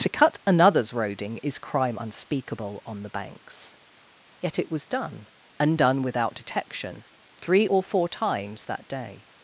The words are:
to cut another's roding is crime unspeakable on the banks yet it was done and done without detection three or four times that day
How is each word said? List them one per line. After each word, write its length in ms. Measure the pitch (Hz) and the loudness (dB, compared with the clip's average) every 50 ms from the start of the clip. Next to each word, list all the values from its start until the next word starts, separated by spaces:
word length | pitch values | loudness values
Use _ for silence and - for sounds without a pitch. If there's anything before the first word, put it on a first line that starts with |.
to 80 | - 185 | 0 -2
cut 300 | - - 294 339 - - - | 4 6 4 4 4 0 2
another's 480 | 202 180 165 170 202 170 147 110 - 123 | 4 6 8 8 8 8 6 0 2 -2
roding 420 | 120 110 104 101 101 107 104 117 - - | -2 -2 -2 -2 -4 -6 -6 -6 -4 -4
is 160 | 143 131 - | -2 -2 -2
crime 400 | - - - 139 131 127 113 - | -4 -2 0 0 0 0 -2 -4
unspeakable 800 | 117 110 - - - - 147 135 - - 127 110 110 101 104 110 - | -6 -6 -4 -6 -4 -2 -2 -4 -4 -6 -8 -6 -6 -8 -8 -10 -10
on 180 | - 110 101 101 | -10 -10 -10 -10
the 60 | 104 | -6
banks 640 | - 101 98 - - - - - - - - - - - - - - - - - - - _ - - - | -6 -6 -8 -8 -14 -18 -16 -12 -10 -8 -8 -10 -10 -18 -20 -20 -20 -20 -20 -20 -20 -20 _ -20 -12 -6
yet 180 | - 165 - | -6 -2 -2
it 140 | - - - | -2 -2 -2
was 140 | 165 151 - | -4 -6 -4
done 420 | - 247 269 214 147 120 110 107 - _ _ _ - _ - | -4 -6 -4 -4 -6 -10 -14 -16 -20 _ _ _ -20 _ 0
and 180 | 151 151 165 | 2 2 4
done 260 | 156 143 127 135 135 | 6 4 4 4 2
without 340 | 131 131 117 120 117 107 - | 0 -2 0 0 -2 0 -2
detection 680 | - - - - 202 - - - - - 95 85 110 - - - _ _ _ _ - | -6 -10 -6 -6 -6 -6 -6 -10 -10 -8 -10 -10 -12 -18 -20 -20 _ _ _ _ -12
three 240 | - - 180 196 220 | -2 2 4 4 4
or 180 | 196 196 190 | 4 2 0
four 280 | 190 - - 190 175 175 | 0 0 0 0 0 0
times 560 | - - 226 202 147 104 101 101 107 110 - | -2 -4 -2 -2 -2 -2 -4 -8 -10 -10 -8
that 240 | - 104 - - - | -8 -8 -8 -8 -8
day 360 | 143 135 120 107 98 101 - _ - _ | -8 -8 -8 -10 -14 -16 -20 _ -20 _